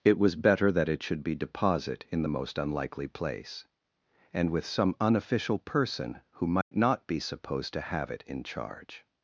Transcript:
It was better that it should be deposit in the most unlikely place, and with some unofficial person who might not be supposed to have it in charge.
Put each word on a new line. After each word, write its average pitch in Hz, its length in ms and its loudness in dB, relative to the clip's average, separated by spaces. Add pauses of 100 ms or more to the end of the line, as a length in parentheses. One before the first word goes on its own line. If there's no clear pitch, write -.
It 104 140 6
was 95 180 4
better 101 360 6
that 82 180 2
it 78 140 -2
should 78 200 -4
be 78 120 0
deposit 73 720 0
in 82 140 0
the 78 60 0
most 67 300 -4
unlikely 71 500 -4
place, - 580 -8 (680)
and 87 180 2
with 80 160 0
some 98 340 2
unofficial 110 600 2
person - 600 -4 (140)
who 85 140 -2
might 92 280 0
not 110 300 2
be 80 140 -2
supposed - 540 -6
to 78 80 -4
have 76 280 -4
it - 160 -8
in 69 180 -8
charge. - 640 -10 (180)